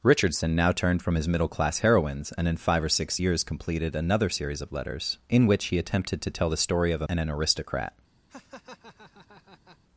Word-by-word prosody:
Richardson 80 0 +4
now 85 +1 +4
turned 90 -1 0
from 90 - -1
his 80 -1 -1
middle 85 -1 +1
class 80 +1 -1
heroines, 75 -11 +2
and 85 - -2
in 85 -1 -1
five 85 -2 +1
or 80 - -2
six - - +1
years 90 -2 +1
completed 80 -2 -5
another 100 +6 +1
series 75 -3 -4
of - - -11
letters, - - -5
in 120 +1 +6
which 100 -2 +3
he 90 - -1
attempted 95 +2 -3
to - - -5
tell - - -1
the - - -2
story 85 -1 +2
of 80 - -4
a 75 - -4
and 85 - -2
an 80 -1 -2
aristocrat. 75 +1 -1
85 Hz, 195 wpm, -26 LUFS, 80-90 Hz, -, in